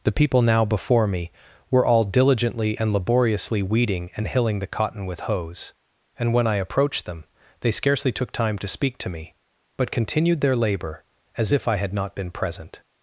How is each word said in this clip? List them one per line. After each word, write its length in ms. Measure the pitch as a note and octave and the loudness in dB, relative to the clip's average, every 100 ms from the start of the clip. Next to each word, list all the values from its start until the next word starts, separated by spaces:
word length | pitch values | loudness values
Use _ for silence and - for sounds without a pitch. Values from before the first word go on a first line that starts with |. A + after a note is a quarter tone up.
The 80 | - | 0
people 300 | - D3 B2+ | 2 2 4
now 240 | A#2 A2+ | 4 4
before 420 | G#2+ G#2 - A#2+ G#2 | 2 -2 2 2 2
me, 240 | F#2 E2 _ - - _ | -2 -6 _ -20 -20 _
were 140 | B2+ | 2
all 180 | B2 A#2 | 4 2
diligently 760 | G#2 B2 C3 B2+ A#2+ A#2 A2 G#2+ | 4 4 4 4 0 0 -2 0
and 160 | A2 | 0
laboriously 680 | G2+ F2+ B2 A#2+ G#2 - G#2+ | 0 2 2 2 0 0 0
weeding 500 | F#2+ A2+ A#2 F2+ F2 - | 2 2 2 -2 -4 -6
and 100 | G#2+ | -2
hilling 320 | C3 A#2 G#2 | 0 0 0
the 80 | F#2+ | -4
cotton 380 | - A2 G#2 | -2 -4 -2
with 160 | F#2+ F2 | -6 -6
hoes, 540 | - G2+ E2 F2+ - _ _ _ _ - | -4 -4 -4 -8 -8 _ _ _ _ -4
and 140 | A#2 | 0
when 140 | A#2+ A#2 | 2 2
I 100 | G#2 | 0
approached 480 | F#2+ - C#3+ - | -2 0 0 -2
them, 200 | - E2 - _ _ _ | -8 -12 -14 _ _ _
they 100 | A#2 | -2
scarcely 400 | G#2 C#3 C#3 C3+ | 0 0 0 0
took 220 | - B2 | -2 -4
time 240 | - A2+ G#2 | -2 -2 -2
to 80 | G2 | -4
speak 300 | - C3+ - | -2 -2 -2
to 100 | G2+ | -8
me, 260 | E2 D#2+ _ _ _ _ - | -8 -12 _ _ _ _ -6
but 140 | B2+ | -2
continued 500 | - A2 D#3 E3+ E3 | -2 -2 0 0 2
their 160 | C#3 B2 | 0 2
labor 480 | A2+ G2 E2 D#2 _ _ _ - | 0 0 -4 -10 _ _ _ -4
as 160 | G#2+ | 0
if 160 | C#3 - | 0 0
I 80 | G2+ | -2
had 160 | F#2+ | -2
not 220 | G2+ G2 | -2 -4
been 160 | - F2+ | -6 -8
present. 500 | - F#2 E2 E2 - _ _ | -4 -4 -4 -12 -18 _ _